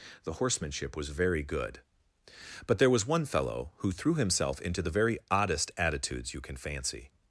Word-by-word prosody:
The 80 - -5
horsemanship 80 - -1
was 75 -2 -5
very 80 +1 +1
good. 70 - -5 0.9
But - - +4
there 135 - +8
was 120 -4 +4
one 165 0 +2
fellow 60 - -2
who 100 - -1
threw 150 - +1
himself 90 - +2
into 90 +2 -2
the 90 - -2
very 110 +6 +3
oddest 100 0 +2
attitudes 60 +1 -1
you - - -9
can 70 - -11
fancy. 70 0 -5
90 Hz, 175 wpm, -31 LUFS, 70-110 Hz, 0.9 s, there